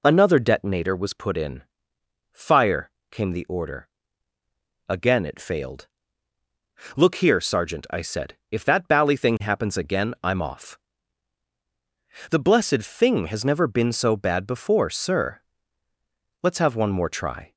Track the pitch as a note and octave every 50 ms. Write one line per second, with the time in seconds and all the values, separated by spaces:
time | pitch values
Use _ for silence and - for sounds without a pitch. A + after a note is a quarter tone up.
0 | - C#3+ D#3 F3+ G3+ F#3+ F3 C#3 A2+ A#2+ A2 - - G2+ F#2+ F2 E2 F#2+ F#2+ F2+
1 | G2 G2 - _ - G#2+ F2 E2 D#2 C#2+ C2 B1+ _ _ _ _ _ _ _ _
2 | _ _ _ _ _ _ _ _ - - D#3+ C#3 A#2+ G#2 E2+ C#2+ - _ _ _
3 | _ _ - - G#2+ F#2 E2+ F2 - - F2+ F2 E2 C#2+ C#2 C2 - _ _ _
4 | _ _ _ _ _ _ _ _ _ _ _ _ _ _ _ _ _ - G2 F#2
5 | - A#2+ B2+ A#2 F2 D2 - - - - F2 D#2 C2+ B1+ C2+ C2 - _ _ _
6 | _ _ _ _ _ _ _ _ _ _ _ _ _ _ _ _ - - - C3+
7 | D#3+ F3+ - - F#3 E3 A2+ F2 - - - F2+ F2 D#2 E2+ D2 - - - F2
8 | - - - E2+ C2+ - - _ _ _ - A2 - - D3+ F#3+ F3+ _ D3+ D3
9 | D3+ C#3+ D3 B2+ - B2 A2+ G#2+ G#2 G#2+ G2+ - A#2+ G#2 - G2 E2 D2 F#2+ F#2+
10 | G#2 A2+ B2 _ - F2+ F#2+ F#2 E2 C2 C2 - - - - _ _ _ _ _
11 | _ _ _ _ _ _ _ _ _ _ _ _ _ _ _ _ _ _ _ _
12 | _ _ _ - - - - D#3+ A#2+ E3 G#3+ A#3+ G3+ - D3 A#2+ G#2+ - - -
13 | A#3 B3+ A#3+ C3+ F2 D#2+ G#2+ G#2 A2+ C#3 D3 D#3 F3 B2+ G2 B2 A#2 A#2+ A2+ -
14 | - A#2 A2 G2+ G2 F#2 F2 F#2 F#2+ G#2 B2 - - - G#3 G#3 A2 D#2 - -
15 | - - F#3 D#3 D#2 B1+ - - _ _ _ _ _ _ _ _ _ _ _ _
16 | _ _ _ _ _ _ _ _ - F3+ - - E3+ D3 A#2+ A2+ A2 G2+ G2 F#2
17 | F2 D#2+ - - G2 D2 B1 B1+ B1 _ _